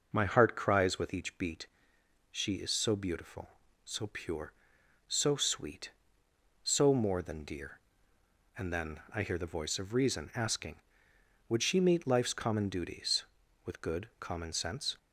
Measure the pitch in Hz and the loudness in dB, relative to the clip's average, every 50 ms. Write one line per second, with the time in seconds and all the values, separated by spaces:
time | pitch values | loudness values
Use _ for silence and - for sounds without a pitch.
0 | _ _ - 107 104 92 - 123 117 107 - - - - 101 98 95 95 - - | _ _ 0 0 2 6 8 8 8 8 6 -2 2 4 6 6 6 4 2 -2
1 | 87 - - 90 - - _ _ 95 85 80 - - _ _ _ _ _ _ _ | -4 -4 -4 -6 -6 -8 _ _ -4 -4 -4 -8 -14 _ _ _ _ _ _ _
2 | _ _ _ _ _ _ - - - 110 95 - - - - - - 117 107 98 | _ _ _ _ _ _ -6 -4 -2 -2 -2 -4 -2 -2 -2 0 2 0 0 0
3 | 98 90 82 80 - - - - - - - _ _ _ _ _ _ - - - | 0 -4 -4 -4 -6 -14 -14 -16 -16 -16 -18 _ _ _ _ _ _ -10 -8 -8
4 | 110 101 - - - - 82 76 76 - _ _ _ _ _ _ _ _ _ _ | -8 -8 -8 -10 -6 -6 -6 -6 -6 -10 _ _ _ _ _ _ _ _ _ _
5 | _ _ - - - 147 143 135 - - - - - 76 - - - - _ _ | _ _ -2 0 2 2 2 2 0 -2 -2 -4 -6 -10 -10 -12 -14 -16 _ _
6 | _ _ _ _ _ _ _ _ _ _ _ _ _ - - - 147 143 139 131 | _ _ _ _ _ _ _ _ _ _ _ _ _ -2 4 6 6 6 6 6
7 | 110 98 92 90 85 - 78 78 73 - 80 69 71 69 - - _ _ _ _ | 4 2 0 0 -2 -4 -8 -8 -8 -8 -8 -10 -10 -12 -14 -20 _ _ _ _
8 | _ _ _ _ _ _ _ _ _ _ _ - 98 87 87 85 82 78 76 - | _ _ _ _ _ _ _ _ _ _ _ -6 -4 -2 -2 -2 -4 -4 -10 -12
9 | - - - 107 101 - 95 82 87 82 - 85 76 76 - - 98 98 113 127 | -14 -8 -4 -4 -2 -2 -2 -4 -4 -4 -4 -6 -4 -4 -4 -4 -4 0 2 2
10 | 139 123 - - 76 82 - 127 113 101 - - - 80 76 - _ _ _ _ | 2 2 2 -2 -8 -6 -4 -4 -2 -2 -2 -4 -6 -12 -14 -16 _ _ _ _
11 | _ _ _ _ _ _ _ _ _ _ 117 117 - - - 185 185 180 175 170 | _ _ _ _ _ _ _ _ _ _ 0 0 2 2 2 4 6 6 4 4
12 | - 131 123 123 120 - - - - 120 107 107 104 98 92 90 82 - - - | 4 2 4 4 4 0 -4 -2 0 0 0 2 0 0 -2 -4 -4 -6 -8 -8
13 | - - - - - _ _ _ _ _ _ _ _ 92 - - - 87 80 87 | -2 -2 -2 -2 -2 _ _ _ _ _ _ _ _ -12 -10 -6 -4 -4 -4 -4
14 | 107 - _ _ - - 90 82 85 82 82 - - 85 98 147 - - - - | -4 -8 _ _ -8 -6 -6 -6 -6 -6 -6 -4 -4 -4 -6 -4 -6 -6 -8 -8
15 | _ _ | _ _